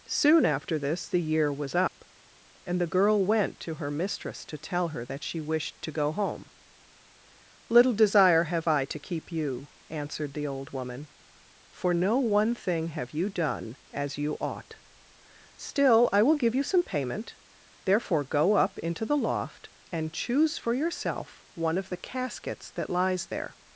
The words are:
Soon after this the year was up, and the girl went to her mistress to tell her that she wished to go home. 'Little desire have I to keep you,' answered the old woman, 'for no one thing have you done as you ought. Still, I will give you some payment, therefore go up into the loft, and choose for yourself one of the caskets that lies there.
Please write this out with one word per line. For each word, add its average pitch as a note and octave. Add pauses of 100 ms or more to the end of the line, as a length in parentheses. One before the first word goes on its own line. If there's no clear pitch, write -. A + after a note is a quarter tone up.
Soon D4+
after D3+
this D3
the F3
year D#3
was C#3+
up, - (600)
and F3
the E3
girl G3+
went G3
to D#3+
her C#3+
mistress D3+
to -
tell F3
her B2+
that C#3
she -
wished D#3
to D#3+
go D3
home. D#3 (1200)
'Little A#3+
desire F#3+
have E3
I D3
to -
keep -
you,' C#3+ (200)
answered D3
the D3
old C#3
woman, C3 (600)
'for -
no F#3
one A3+
thing E3+
have C#3+
you E3+
done B2 (160)
as C#3+
you D3
ought. - (800)
Still, B3
I G3+
will D4
give A#3
you C4+
some F4
payment, C#3 (500)
therefore F#3+
go D#3
up F3+
into E3+
the C#4+
loft, C3+ (220)
and D#3+
choose D4
for A#3
yourself - (100)
one E3
of F#3
the F3+
caskets -
that -
lies F3+
there. - (200)